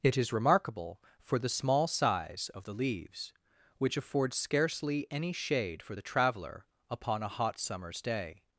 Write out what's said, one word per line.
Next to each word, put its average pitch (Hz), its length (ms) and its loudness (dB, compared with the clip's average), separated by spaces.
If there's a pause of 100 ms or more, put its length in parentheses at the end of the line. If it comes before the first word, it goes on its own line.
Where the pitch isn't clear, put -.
It 135 140 6
is 123 160 0
remarkable 110 680 2 (180)
for - 180 0
the 120 120 0
small 139 380 2
size 87 640 0
of 95 120 -10
the 101 100 -8
leaves, 113 600 -4 (440)
which 135 200 2
afford 131 360 0
scarcely 147 800 0
any 160 200 -2
shade 110 500 -2
for - 160 -10
the 101 80 -8
traveller 117 640 0 (240)
upon 110 340 -2
a 107 40 -4
hot 110 320 -2
summers 90 420 -6
day. 98 420 -4 (160)